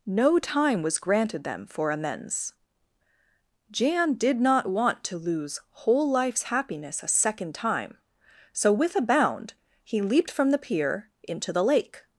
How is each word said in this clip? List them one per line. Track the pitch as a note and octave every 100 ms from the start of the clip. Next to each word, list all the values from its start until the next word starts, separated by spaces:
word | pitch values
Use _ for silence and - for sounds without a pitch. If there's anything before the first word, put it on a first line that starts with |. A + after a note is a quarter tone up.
No | - G3 C4+ E4+
time | - C#4+ D4 G#3
was | D#3 -
granted | F3+ G#3 A3 D#3
them | C#3 F#2 G2+
for | - D#3
amends. | D3+ D3+ A#2+ - - - _ _ _ _ _ _ _ _ _ _ _ _
Jan | G#3+ B3+ F4 E4+
did | A#3+ A#3 B3
not | C4 C4 F#3+
want | F#3+ A#3 -
to | - F3
lose | E3+ E3 D3 - _
whole | - - B3+ D4+
life's | B3+ B3+ A3+
happiness | - A#3+ F3+ D#3 C#3+ -
a | -
second | - A3 G#3+ F3
time, | D3 A3+ D#3 G#2 - _ _ _ - -
so | - G#3
with | G#3 E4+
a | -
bound | A#3 C#4+ F#3 A2 - - _ _
he | - A3
leaped | G3 C#4 -
from | - C#4
the | C#4+
pier | - F3+ C#3+ F3 - _
into | - E3 -
the | F3
lake. | G#3 C#4+ - - _